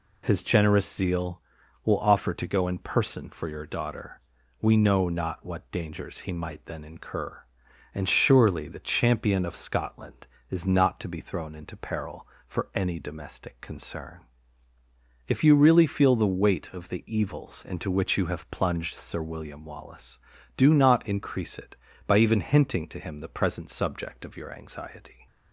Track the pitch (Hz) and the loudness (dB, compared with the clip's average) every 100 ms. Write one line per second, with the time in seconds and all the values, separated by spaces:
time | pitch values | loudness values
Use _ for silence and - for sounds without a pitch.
0 | _ _ - 101 - 107 104 104 - - | _ _ 0 0 2 4 4 2 0 -2
1 | 92 90 90 90 _ _ _ _ - 104 | 0 0 -2 -8 _ _ _ _ 0 2
2 | 104 101 - 85 92 98 90 90 - - | 4 2 2 -6 -2 -2 -2 -4 -2 -2
3 | 107 - - - 82 76 76 85 76 - | -2 -8 -12 -10 -8 -8 -8 -8 -8 -10
4 | - - _ _ _ _ 110 110 104 98 | -14 -18 _ _ _ _ 4 4 6 4
5 | 90 85 82 80 90 82 _ 92 80 82 | 2 -2 -4 -6 -10 -10 _ -6 -6 -8
6 | 71 - - 87 85 76 - 80 76 80 | -10 -10 -6 -6 -6 -10 -12 -12 -12 -16
7 | - 82 73 - _ _ _ _ _ - | -8 -8 -8 -12 _ _ _ _ _ -4
8 | 92 - - 135 110 85 76 - - - | 0 0 6 6 6 2 -8 -10 -6 0
9 | 120 117 104 95 90 - - 95 76 - | 2 2 2 0 0 -6 -4 -4 -4 -12
10 | - _ - _ _ 92 90 95 92 - | -18 _ -20 _ _ -4 2 4 4 2
11 | 87 85 - 87 78 78 76 - - 80 | -8 -8 -6 -8 -8 -12 -14 -14 -6 -6
12 | 76 78 - _ _ - - - 92 85 | -6 -12 -18 _ _ -6 -4 -2 -2 -2
13 | 73 78 73 - - _ - 73 - 82 | -8 -10 -12 -12 -16 _ -14 -10 -8 -10
14 | 71 90 _ _ _ _ _ _ _ _ | -12 -18 _ _ _ _ _ _ _ _
15 | _ _ - 117 156 147 151 165 160 - | _ _ -4 2 6 8 8 8 4 4
16 | 139 120 104 92 104 92 - 90 85 90 | 4 6 2 4 4 2 -4 -12 -8 -8
17 | - 110 104 - - - - 92 98 92 | -4 -2 -2 -4 -10 -14 -8 -4 0 0
18 | 98 - 85 85 - - 90 85 80 - | 0 0 -2 -4 -6 0 0 0 -4 -8
19 | - 85 80 80 78 73 78 73 - - | -6 -6 -4 -8 -8 -12 -14 -14 -14 -16
20 | - - _ - _ - 135 156 135 120 | -16 -16 _ -20 _ 2 4 6 6 4
21 | - 101 - - 85 - - - _ - | 0 -4 -4 -8 -8 -10 -16 -20 _ -16
22 | - 104 113 90 - 147 139 87 76 - | 2 4 6 2 4 2 4 -2 -6 -10
23 | - 76 78 - 92 87 82 - 95 - | -10 -10 -12 -2 -2 -2 -10 -4 -4 -4
24 | - - - - 76 - - - - - | -12 -12 -14 -12 -14 -14 -14 -12 -12 -14
25 | - _ _ _ _ | -20 _ _ _ _